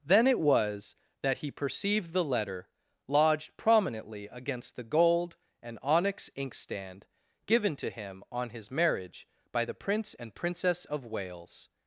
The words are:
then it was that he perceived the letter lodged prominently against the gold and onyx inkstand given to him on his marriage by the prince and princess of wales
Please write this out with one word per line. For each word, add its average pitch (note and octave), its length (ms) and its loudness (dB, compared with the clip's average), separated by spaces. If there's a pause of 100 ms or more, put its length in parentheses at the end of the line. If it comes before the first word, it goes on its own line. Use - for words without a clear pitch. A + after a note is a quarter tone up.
then G3 240 6
it B3+ 120 4
was A2 560 2 (260)
that C3+ 180 0
he C#3+ 120 -4
perceived F3 600 -2
the F3+ 100 2
letter G#2 440 -2 (400)
lodged D3+ 500 4
prominently A#2 680 2
against B2 480 -6
the B2 80 -6
gold E3+ 540 2 (240)
and A#2 220 -10
onyx F3 520 2
inkstand G2+ 720 -6 (380)
given G#3 300 2
to B2 140 -4
him G2 420 -8
on B2 200 -2
his G#2+ 200 -10
marriage B2+ 560 -2 (240)
by A#2+ 140 0
the A#2 100 -4
prince G#3 400 -2
and A#2 200 -10
princess F3 520 0
of C#3+ 200 -4
wales F#2 640 -8 (160)